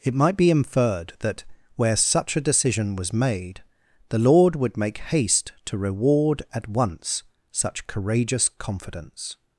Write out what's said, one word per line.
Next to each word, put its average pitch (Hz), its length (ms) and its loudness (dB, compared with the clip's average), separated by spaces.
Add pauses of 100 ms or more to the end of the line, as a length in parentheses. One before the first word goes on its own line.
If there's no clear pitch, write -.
It 131 100 0
might 147 220 4
be 175 140 6
inferred 120 680 2
that, - 240 -4 (320)
where 113 200 2
such - 400 0
a 156 60 0
decision 110 540 0
was 92 180 -6
made, 104 500 -2 (460)
the 113 100 -2
Lord 165 360 6
would 127 200 -2
make 107 220 -4
haste - 560 -2 (120)
to - 120 -6
reward 135 680 0 (100)
at 113 140 -6
once 104 560 -4 (280)
such - 340 -6
courageous 113 640 -2
confidence. - 880 -10 (240)